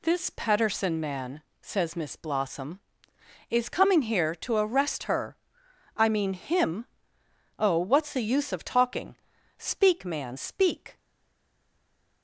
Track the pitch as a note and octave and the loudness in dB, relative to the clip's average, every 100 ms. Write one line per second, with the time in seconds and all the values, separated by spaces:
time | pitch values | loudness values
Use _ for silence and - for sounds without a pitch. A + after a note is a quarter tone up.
0 | - F4 - - - G#3 A3 - F#3 D#3+ | 2 0 -2 -6 0 2 2 0 -2 -2
1 | D3+ C#3 B2+ D3 _ _ - G#3 E3+ F3 | -2 -4 -6 -10 _ _ -6 -2 -2 -2
2 | D3+ - D#3 C#3 C3+ - C#3 F#3 _ _ | -6 -8 -4 -2 -2 -6 -8 -10 _ _
3 | _ _ - - _ A#3 A3+ - G4 F4 | _ _ -20 -20 _ -2 -2 2 4 4
4 | A3+ G#3 D#3+ F3 - A3 G#3+ B3+ C#4+ - | 4 0 0 -2 -2 0 2 0 0 -4
5 | - D#3 A2+ - _ _ _ _ _ - | -2 -2 -2 -10 _ _ _ _ _ 0
6 | A3 G#3+ G3 F#3 - F4+ F#3+ F3+ A#3+ _ | 2 2 0 -4 -2 2 2 -2 -8 _
7 | _ _ _ _ _ - E3+ E3 F#3 C#4 | _ _ _ _ _ -2 2 2 4 2
8 | - C4+ G#3+ B3 - F3 - B3 B3 D3 | 2 -4 0 0 0 -6 0 2 2 0
9 | F#2+ B2 _ _ _ _ - - F#4+ E4 | -8 -16 _ _ _ _ -10 2 4 4
10 | F3+ D#3+ B2+ B2+ - - F#4+ - - _ | -4 -4 -4 -8 -10 0 0 0 -12 _
11 | _ _ _ _ _ _ _ _ _ _ | _ _ _ _ _ _ _ _ _ _
12 | _ _ | _ _